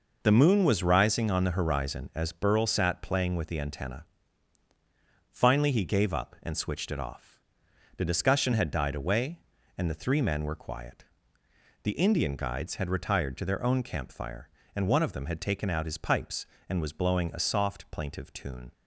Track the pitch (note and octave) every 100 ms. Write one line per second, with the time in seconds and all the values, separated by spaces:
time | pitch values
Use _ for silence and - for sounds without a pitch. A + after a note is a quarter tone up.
0 | _ _ G#2+ G#2+ D#3+ G3+ F3 G2 F2+ F2+
1 | G#2+ A2+ A2 F#2 F#2 F2 E2 C#2+ C#2 C#2
2 | C2+ - E2 - G2+ G#2+ A2 - F2+ -
3 | - F#2+ F2+ F2+ D#2+ D#2+ D2 - C2+ B1+
4 | - _ _ _ _ _ _ _ _ _
5 | _ _ _ - B2 C#3 D3 B2+ F2+ G2
6 | G2+ D2+ A#1+ - - D2+ - D2 - C#2
7 | B1 - - _ _ _ _ _ _ -
8 | D#2+ E2+ - C#3 - A2+ D#2+ E2 C#2+ C#2+
9 | C#2+ G#2+ C3 E3+ _ _ _ - F2 D2+
10 | - D3 A2 D2+ D2+ D2+ - A#1 A#1+ -
11 | - _ _ _ _ _ _ _ G#3 -
12 | F#3+ G#3 D#2+ C#2 C2 B1+ D#2 - F2+ F2+
13 | - G2 C#2 C2 F2+ G2 B2 C3 B2 D2+
14 | B1 - A#1 A1+ - _ _ G2+ F#2+ C#3
15 | D3+ C#2+ C#2+ E2 - G2+ G2 D#2+ D#2 -
16 | - C3 - - - _ - F2+ D#2 -
17 | F2+ F2+ F2 E2+ - G#2 G2+ - - -
18 | D2+ - C#2 - C#2 B1+ A#1+ _